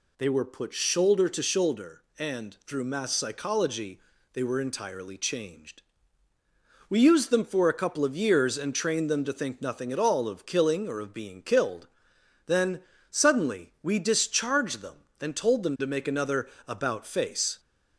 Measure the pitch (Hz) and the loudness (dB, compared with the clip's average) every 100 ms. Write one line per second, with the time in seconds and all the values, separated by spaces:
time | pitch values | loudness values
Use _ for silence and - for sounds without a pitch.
0 | _ _ 135 135 123 - 120 - - 175 | _ _ 0 0 -2 -6 -8 -2 -2 2
1 | 185 196 180 - - 190 170 107 87 80 | 4 4 2 0 -2 0 0 -2 -10 -18
2 | _ - 151 127 104 - - 143 123 139 | _ -8 -6 -6 -10 -16 -8 -6 -4 -4
3 | 127 - 110 107 185 214 165 113 101 92 | -4 -4 -4 -6 -2 0 0 -2 -10 -12
4 | _ _ _ - 123 127 131 - 101 95 | _ _ _ -4 -2 -2 -4 -6 -10 -10
5 | 95 95 - 131 101 80 78 - _ _ | -12 -8 -6 -6 -10 -16 -20 -20 _ _
6 | _ _ _ _ _ _ _ _ _ 208 | _ _ _ _ _ _ _ _ _ 6
7 | 277 330 240 233 - 190 175 - 180 151 | 8 6 4 0 2 2 2 2 -2 0
8 | 139 143 220 165 131 120 143 135 165 160 | -2 0 4 4 4 0 -4 -2 -2 -2
9 | 151 147 139 131 139 123 135 - 123 139 | 0 0 -2 -4 -6 -4 -8 -6 -6 0
10 | 226 160 113 95 - 180 160 165 208 107 | 2 2 -2 -6 -2 2 2 2 -4 -8
11 | 104 113 104 92 - 254 135 87 - _ | -8 -12 -12 -14 2 2 2 -4 -16 _
12 | _ _ _ _ - 180 185 180 _ _ | _ _ _ _ -2 0 0 -2 _ _
13 | _ - 294 254 147 95 82 _ 156 208 | _ 4 4 6 0 -4 -12 _ -2 0
14 | 175 220 - - 233 285 220 110 95 - | 2 0 0 -2 0 -2 -2 -8 -12 -16
15 | _ _ 151 147 220 254 170 139 135 139 | _ _ -8 0 2 2 0 -2 -2 -2
16 | 139 139 139 135 139 - - 107 135 110 | -2 -2 0 -2 -4 -14 -12 -4 -4 -4
17 | - 185 131 - - - _ _ _ | -4 -4 -2 -2 -4 -6 _ _ _